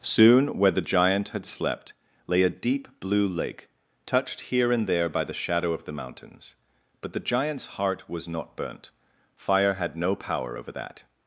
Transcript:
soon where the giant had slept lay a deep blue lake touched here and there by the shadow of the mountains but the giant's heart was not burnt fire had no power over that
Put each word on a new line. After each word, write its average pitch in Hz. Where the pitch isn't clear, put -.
soon 120
where 95
the 90
giant 95
had 98
slept -
lay 90
a 90
deep 131
blue 101
lake 82
touched -
here 123
and 117
there 87
by 78
the 80
shadow 85
of 78
the 78
mountains 64
but 90
the 107
giant's 135
heart 95
was 82
not 82
burnt 65
fire 98
had 85
no 87
power 65
over 60
that -